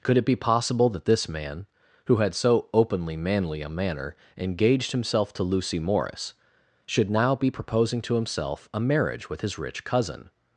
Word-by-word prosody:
Could 125 0 +4
it 125 - +4
be 130 - +4
possible 120 0 +3
that 95 -7 -8
this 110 -4 +3
man, 80 +4 -8 0.4
who 125 - +5
had 105 -5 +1
so 120 +4 +3
openly 95 -8 +2
manly 85 -2 -2
a 75 - -8
manner 80 -5 -4 0.2
engaged 110 +8 +2
himself 115 -4 0
to 100 - -4
Lucy 95 -1 -1
Morris, 100 +6 -2 0.5
should 100 - +1
now 120 +5 +4
be 130 +1 +1
proposing 115 -1 0
to 115 +1 -3
himself 80 -11 -3
a 105 - -4
marriage 145 +6 0
with - - -8
his - - -4
rich - - -7
cousin? - - -2
110 Hz, 175 wpm, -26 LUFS, 90-120 Hz, 0.5 s, who